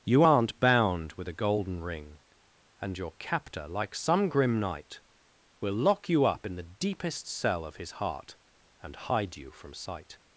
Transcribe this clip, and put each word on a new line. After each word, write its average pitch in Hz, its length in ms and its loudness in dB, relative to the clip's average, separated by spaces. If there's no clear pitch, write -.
You 127 200 6
aren't 139 380 6
bound 104 540 4
with 90 140 -8
a 85 60 -8
golden 95 480 0
ring, 78 380 -8
And 95 180 -6
your 87 200 -6
captor, - 500 -6
like 101 260 -6
some 185 360 0
grim 127 280 2
knight, 90 420 -4
Will 101 140 -2
lock 170 340 2
you 156 160 4
up 104 240 2
in 95 80 -6
the 90 80 -8
deepest 165 640 -6
cell 90 380 -2
Of 76 120 -12
his 85 140 -10
heart, - 440 -6
and 73 140 -14
hide 107 420 -2
you 67 140 -14
from 73 240 -18
sight. - 440 -12